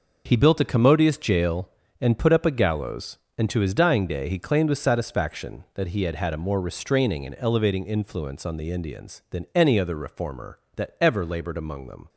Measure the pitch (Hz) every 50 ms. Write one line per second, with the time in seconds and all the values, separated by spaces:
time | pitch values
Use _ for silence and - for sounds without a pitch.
0 | _ _ _ _ _ - 127 110 139 156 160 - - - - 120 117 135 156 156
1 | 160 156 147 - - - 98 85 87 87 82 87 92 _ _ _ _ _ _ _
2 | 127 120 117 - - 160 160 160 - 165 139 113 104 87 80 76 67 58 55 60
3 | - - - _ _ _ _ - 113 107 - 120 101 95 98 135 170 175 147 107
4 | 95 80 78 69 67 80 95 90 - - 151 151 160 151 143 - - 135 123 117
5 | 113 - - 95 82 76 - - - 62 53 - - _ _ - 95 87 87 104
6 | 92 85 78 76 95 85 78 76 82 95 101 98 90 87 - - - - 139 135
7 | 135 113 85 71 69 67 69 - - 117 117 113 107 104 95 95 92 101 107 107
8 | 101 - - 90 76 69 73 - - 87 80 78 78 82 90 90 82 76 60 50
9 | 50 101 - - _ _ - 87 82 _ _ 175 170 147 120 104 92 85 82 76
10 | 71 69 _ - 90 76 67 62 53 50 - _ _ _ _ - 101 - _ _
11 | 165 165 120 104 87 82 85 85 76 85 78 82 78 78 73 69 67 58 50 50
12 | 50 - _